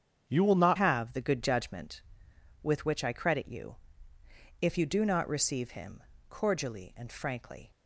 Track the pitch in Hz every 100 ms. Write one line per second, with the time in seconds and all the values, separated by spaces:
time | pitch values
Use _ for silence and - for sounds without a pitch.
0 | _ _ _ 143 202 185 175 180 190 123
1 | 117 131 139 131 135 123 - 90 - -
2 | - - - - - - 151 147 156 147
3 | 123 120 175 143 - 117 - - - -
4 | - - - - - - 170 180 151 196
5 | 214 175 - 147 - 135 120 - 92 104
6 | - - - - 214 180 131 107 92 -
7 | 120 - 143 123 - 67 69 _